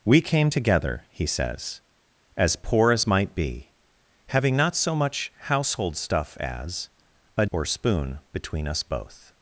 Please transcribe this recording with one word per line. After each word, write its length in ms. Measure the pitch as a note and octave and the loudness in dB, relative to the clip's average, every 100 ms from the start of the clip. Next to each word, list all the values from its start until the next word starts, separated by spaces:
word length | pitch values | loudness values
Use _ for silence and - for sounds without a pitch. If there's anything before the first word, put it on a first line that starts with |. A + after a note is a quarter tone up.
"We 180 | G#2 D3 | 6 4
came 280 | - D#3 D3+ | 6 2 4
together," 580 | D3 A2+ E2+ C#2 A#1+ _ | 2 2 2 2 -6 _
he 140 | - | -6
says, 560 | D2+ - B1 - - - _ _ _ _ _ - | -4 -2 -4 -4 -12 -14 _ _ _ _ _ 0
"as 180 | F2+ | 0
poor 360 | - - A2+ A#2 | 0 0 4 4
as 140 | A#2 | 4
might 300 | G#2+ G2 G2 - | 2 2 0 -2
be, 340 | D2 B1 - _ _ _ _ _ - | -4 -6 -14 _ _ _ _ _ -4
having 280 | C3 C3+ C3 | 0 2 2
not 200 | D#3+ | 0
so 200 | - F3 | -2 -2
much 360 | D#3 C#3+ - - _ | 0 -2 -2 -10 _
household 560 | - C#3 C#3 - F#2 D2+ | -4 -2 -2 -2 -2 -2
stuff 400 | - E2+ D2 - | -2 -2 -2 -8
as 500 | C2 B1 D2 F2 - _ _ _ _ - | -8 -6 -10 -10 -12 _ _ _ _ -2
a 80 | G#2+ | 0
or 140 | E2+ | 0
spoon 540 | D2+ - B2 F#2 C2+ C#2 _ | -4 -2 0 0 -2 -8 _
between 340 | F2+ - D#2+ D2+ | -10 -6 -4 -2
us 160 | D2 | -4
both." 500 | - B1+ G1+ - - _ | -4 -6 -6 -18 -20 _